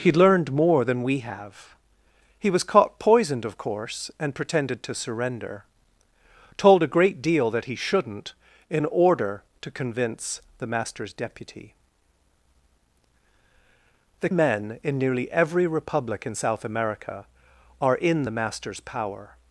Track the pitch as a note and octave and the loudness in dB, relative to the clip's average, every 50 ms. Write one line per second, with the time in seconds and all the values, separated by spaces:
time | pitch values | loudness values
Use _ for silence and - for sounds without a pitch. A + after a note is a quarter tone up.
0 | - F#3 C#3+ E3+ F#3 F#3+ F#3+ F3+ D#3+ C#3 C3 D3 D#3+ F3 E3 C#3 A#2+ A#2+ B2 B2 | 4 4 6 8 6 6 6 4 2 0 0 2 4 4 4 4 2 2 0 -2
1 | A#2+ C3 C3+ C#3 A2+ A2+ G2+ G2+ G2+ G#2 - - - - - _ _ _ _ _ | 0 -2 -2 -2 -4 -10 -12 -12 -14 -16 -18 -20 -20 -20 -20 _ _ _ _ _
2 | _ _ _ _ _ _ _ _ - G#3 F3 F3+ - - - G#3 - - _ _ | _ _ _ _ _ _ _ _ 0 2 2 2 0 6 6 6 6 6 _ _
3 | - G#3+ A3 A#3+ A3 D3 C#3+ A#2 A2 A2 G2 - - B2+ G#2 G#2 A2 - - - | 4 6 6 6 4 0 -4 -4 -4 -8 -10 -8 -8 -6 -6 -6 -8 -10 -12 -12
4 | - - - - D#3+ D3 C3+ - D3+ - - D#3+ C#3 B2+ B2+ - - - A#2+ - | -12 -14 -10 -8 -8 -8 -6 -8 -8 -2 -2 -2 -2 -2 -6 -8 -8 -10 -10 -8
5 | - C3 A2+ A2+ B2 B2+ B2 A2 G2+ - - G#2 _ _ _ _ _ _ _ _ | -8 -8 -6 -4 -4 -6 -6 -8 -10 -10 -12 -14 _ _ _ _ _ _ _ _
6 | _ _ _ _ _ _ _ - - _ _ - - G3+ G3 F3+ E3 C3+ - E3+ | _ _ _ _ _ _ _ -20 -20 _ _ 6 8 8 8 8 6 2 4 4
7 | F3+ G3 - C3 A#2+ D#3+ E3+ D3+ B2 A2+ G#2+ A#2 - B2 A#2+ - - - - G3 | 4 4 2 -2 -2 0 2 2 2 2 0 -2 -4 -4 -8 -8 -4 0 0 -2
8 | - A2+ G2+ G#2 - - - _ _ _ _ _ _ _ E3 D#3 D3+ D#3+ - F3 | -2 -2 -10 -10 -12 -16 -20 _ _ _ _ _ _ _ -2 -2 -2 0 2 4
9 | F3 F3+ F3 C3+ A2+ G2 G2+ G2+ _ _ _ _ - D3 _ - C#3 B2 A2 A#2+ | 4 4 4 2 0 -4 -4 -8 _ _ _ _ -16 -14 _ -8 -8 -6 -2 -2
10 | B2 A2+ G#2+ - - - - - _ _ _ _ C3 A2 A#2 A2+ A2+ - - - | -4 -4 -4 -8 -10 -12 -12 -12 _ _ _ _ -8 -6 -4 -4 -6 -6 -10 -12
11 | A2 F#2+ - - A#2+ A2 _ - A#2 - - - - G#2+ _ _ _ _ _ _ | -12 -12 -8 -10 -10 -10 _ -16 -20 -18 -18 -20 -20 -20 _ _ _ _ _ _
12 | _ _ _ _ _ _ _ _ _ _ _ _ _ _ _ _ _ _ _ _ | _ _ _ _ _ _ _ _ _ _ _ _ _ _ _ _ _ _ _ _
13 | _ _ _ _ _ _ _ _ _ _ _ _ _ _ _ _ _ _ _ _ | _ _ _ _ _ _ _ _ _ _ _ _ _ _ _ _ _ _ _ _
14 | _ _ _ _ - E3+ F#3 E3+ D#3+ C#3 A2 G#2 G#2 G#2+ A2+ - - D3+ C#3 C3 | _ _ _ _ -4 0 2 2 4 4 2 0 -4 -8 -12 -6 -6 -4 -2 0
15 | C3 C3 B2+ B2 B2+ - - E3 E3+ D3+ E3+ F3+ F3+ E3+ D#3+ D#3 D3+ - - D3+ | 0 0 0 0 -2 -2 0 0 0 2 0 -2 0 0 -2 -6 -6 -2 -4 -4
16 | B2+ A2+ G#2+ G2 - B2 G#2+ - - A#2 A2 G#2 - A2+ A2 A2+ A2+ G#2+ G#2 - | -2 -4 -8 -6 -6 -8 -8 -4 -2 -2 -2 -2 -6 -6 -4 -2 -2 -4 -4 -6
17 | - - G2+ G2 G2 _ _ _ _ _ _ _ _ _ _ _ D3 B2+ B2+ - | -10 -14 -12 -14 -16 _ _ _ _ _ _ _ _ _ _ _ 0 0 2 2
18 | - E3+ E3 D#3+ C3+ A2 A2 A#2 A2+ G#2+ - - - A#2 F#2+ - _ - - B2+ | 2 0 0 0 -2 -2 -2 -4 -4 -4 -6 -8 -12 -12 -12 -12 _ -10 -8 -6
19 | A2 G2+ G2 G2+ G2+ - - _ _ _ | -6 -6 -8 -10 -14 -20 -20 _ _ _